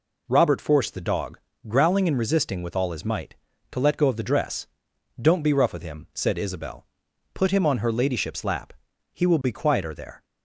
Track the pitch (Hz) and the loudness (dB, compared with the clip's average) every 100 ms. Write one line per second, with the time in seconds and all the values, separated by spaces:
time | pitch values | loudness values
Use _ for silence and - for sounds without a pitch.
0 | _ _ - 131 160 143 - 147 113 95 | _ _ 0 4 4 2 2 2 2 -6
1 | 90 87 67 - _ _ 113 117 160 196 | -2 -2 -2 -10 _ _ -2 2 2 2
2 | 185 135 113 156 - 90 87 95 92 80 | 2 0 0 0 0 -4 -2 -2 -2 -2
3 | 107 104 76 - _ _ _ - 143 - | -4 -4 -6 -18 _ _ _ 0 0 2
4 | 143 110 107 135 - - - _ _ _ | 0 0 -2 -2 -2 -10 -14 _ _ _
5 | _ - 131 175 151 139 120 87 82 76 | _ 0 2 2 2 2 2 -2 -8 -10
6 | 78 - 117 87 98 90 73 57 _ _ | -12 -4 -2 0 -4 -6 -8 -12 _ _
7 | _ _ _ - 185 196 165 123 117 113 | _ _ _ -2 0 2 2 2 0 0
8 | 135 123 82 - 101 80 - - _ _ | 0 -2 -4 -4 -4 -4 -8 -20 _ _
9 | _ _ 180 160 127 - 151 123 80 78 | _ _ 2 2 0 0 0 0 -2 -8
10 | 65 - _ _ | -12 -16 _ _